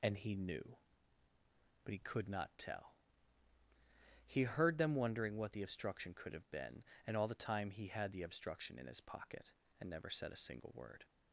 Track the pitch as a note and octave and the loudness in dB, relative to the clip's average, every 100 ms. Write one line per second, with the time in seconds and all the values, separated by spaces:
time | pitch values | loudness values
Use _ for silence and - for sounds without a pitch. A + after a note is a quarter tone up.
0 | A2 G2+ G#2+ G2 F#2 D2 - B2 _ _ | 4 4 0 0 0 -2 -4 -14 _ _
1 | - - _ _ _ _ - - - G2+ | -20 -20 _ _ _ _ -20 -12 -6 -4
2 | - A#2 F#2+ G2 - - - G1+ - - | 0 -2 0 -2 -2 -4 -4 -4 -6 -20
3 | _ _ - - - - - - - - | _ _ -20 -20 -20 -20 -20 -20 -20 -20
4 | - - - C3+ B2 G#2+ E3 D#3+ D#3 C#3+ | -20 -20 0 4 4 6 6 8 6 6
5 | A#2+ A2+ G#2+ G#2+ G#2+ G#2+ F#2+ - G#2+ F#2+ | 4 4 0 2 0 0 -4 0 -2 -2
6 | F2 F2 - D#2+ - D2 B1 C#2 - - | -6 -6 -6 -6 -4 -4 -4 -8 -14 -10
7 | - A2 A2 A#2 - G#2+ G2+ G2 G2 A2 | 0 2 2 2 0 2 0 -2 -4 0
8 | G2+ F#2+ F2 - - E2 - - B1+ - | 0 0 -4 -2 -4 -4 -6 -6 -8 -8
9 | - - - - - _ _ - F#2+ D#2+ | -8 -10 -8 -10 -12 _ _ -8 -6 -4
10 | - - - - - B1 - - A#1+ - | -4 -4 -2 -2 -2 -4 -10 -10 -10 -12
11 | - _ _ | -16 _ _